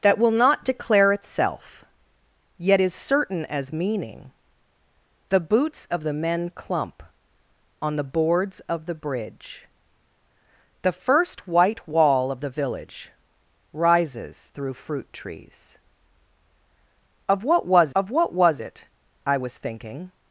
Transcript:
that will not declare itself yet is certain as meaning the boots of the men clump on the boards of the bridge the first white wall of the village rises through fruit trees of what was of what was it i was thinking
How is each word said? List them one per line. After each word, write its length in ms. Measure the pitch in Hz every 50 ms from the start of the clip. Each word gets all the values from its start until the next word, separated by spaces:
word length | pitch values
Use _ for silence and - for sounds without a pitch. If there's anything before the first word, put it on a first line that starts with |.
that 160 | - 202 196
will 140 | 196 226 226
not 340 | 220 226 240 269 302 - -
declare 480 | - 254 - - - 220 202 196 196 202
itself 720 | 202 - - - - 131 92 73 - - - - - - _ _ _ _ _ _ _ _ _ _ _ _ _ _
yet 220 | - 170 185 196 190
is 160 | 185 185 -
certain 520 | - - - 269 294 285 - 190 170 156
as 260 | - 151 143 135 131
meaning 600 | 156 156 175 202 220 208 139 113 - - - 131 _ _ _ _ _ _ _ _ _ _ _ _ _ _ _ _ _ _ _ _
the 100 | 196 185
boots 460 | 165 - 214 240 294 311 - - -
of 160 | - 170 170
the 100 | 151 151
men 380 | 147 151 160 165 170 170 175 175
clump 520 | _ - - - 185 160 117 90 _ - - - _ _ _ _ _ _ _ _ _ _ _ _ _ _
on 160 | 151 151 151
the 80 | 147 143
boards 560 | 135 - 165 160 160 170 180 190 196 - -
of 240 | - - 165 160 160
the 100 | 170 165
bridge 720 | 156 - 147 135 120 110 - 110 _ - - - - - _ _ _ _ _ _ _ _ _ _ _ _ _ _ _ _ _ _ _ _ _ _ _
the 100 | - 185
first 560 | 180 - - - 269 320 359 - - - - 185
white 400 | 170 170 180 202 226 - - -
wall 420 | 151 165 156 147 139 127 127 135
of 120 | 135 123
the 80 | 143 139
village 640 | 127 151 139 131 110 82 78 - - - - - _ _ _ _ _ _ _ _ _ _ _ _
rises 760 | - 151 165 170 170 175 170 147 127 117 87 76 - - - -
through 260 | _ - 139 135 127
fruit 360 | - - - 156 135 - _
trees 680 | - - - 98 82 82 - - - - - - - _ _ _ _ _ _ _ _ _ _ _ _ _ _ _ _ _ _ _ _ _ _ _ _ _ _ _ _ _ _ -
of 140 | 196 190 202
what 220 | 262 339 349 -
was 280 | - 185 180 165 143 -
of 140 | 196 190 190
what 220 | 233 311 349 - -
was 280 | 180 180 170 151 127
it 280 | 113 - _ - - _ _ _ _ _ _ _ _
i 140 | 143 139 135
was 200 | 127 123 - -
thinking 540 | - 120 113 110 - 110 113 147 185 185 _ _ _ _